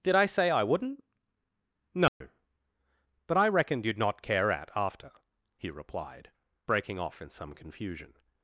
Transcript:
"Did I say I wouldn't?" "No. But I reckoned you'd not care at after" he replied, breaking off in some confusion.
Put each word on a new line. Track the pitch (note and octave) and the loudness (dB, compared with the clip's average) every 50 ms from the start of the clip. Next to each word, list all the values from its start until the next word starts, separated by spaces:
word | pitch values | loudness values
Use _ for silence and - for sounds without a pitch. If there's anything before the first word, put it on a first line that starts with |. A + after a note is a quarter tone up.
| - | 2
"Did | F#3 F3+ | 4 4
I | F#3+ G3+ | 4 4
say | G3+ - - F3 F3 | 4 2 2 2 4
I | D#3+ A#2+ G#2 | 4 2 4
wouldn't?" | G#2 D3 F#3 B3 C4 C#4 C#4+ _ _ _ _ _ _ _ _ _ _ _ _ _ _ _ _ _ _ _ | 2 2 0 0 -6 -8 -10 _ _ _ _ _ _ _ _ _ _ _ _ _ _ _ _ _ _ _
"No. | F3 F3+ D3 _ _ - - _ _ _ _ _ _ _ _ _ _ _ _ _ _ _ _ _ _ _ | 2 2 2 _ _ -20 -20 _ _ _ _ _ _ _ _ _ _ _ _ _ _ _ _ _ _ _
But | - E3 | 0 2
I | F#3 G3+ | 2 2
reckoned | A3 G3 F3+ D3+ - - - G#2 | 4 4 2 2 2 -2 -2 -2
you'd | A2 G#2+ | -2 -2
not | G2+ A2 G#2 - - | 0 0 0 0 -4
care | - - A2 F#2+ F#2+ G#2+ | -4 -2 0 2 2 2
at | F2+ D2 D#2 - - | 0 -2 -4 -6 -4
after" | G#2 G2+ F#2+ - _ - C3+ _ _ _ _ _ _ _ _ _ | -2 -2 -2 -4 _ -20 -20 _ _ _ _ _ _ _ _ _
he | _ - F2+ | _ -12 -10
replied, | C#2+ D2 D2 - - F2 E2 C2+ C2 B1 A#1+ - _ _ _ _ _ _ _ | -10 -10 -14 -8 -8 -8 -8 -8 -14 -18 -20 -20 _ _ _ _ _ _ _
breaking | - A2+ G#2 - - G2+ | 0 0 0 0 -4 -6
off | F#2 F2 D#2 - - | -6 -6 -6 -8 -12
in | - C#2+ | -16 -16
some | - - F2+ D2 D2 | -14 -14 -14 -14 -14
confusion. | - - D#2+ - - G#2+ F#2+ F2 D2+ - - _ _ _ _ _ _ | -16 -16 -18 -12 -10 -8 -8 -8 -10 -12 -18 _ _ _ _ _ _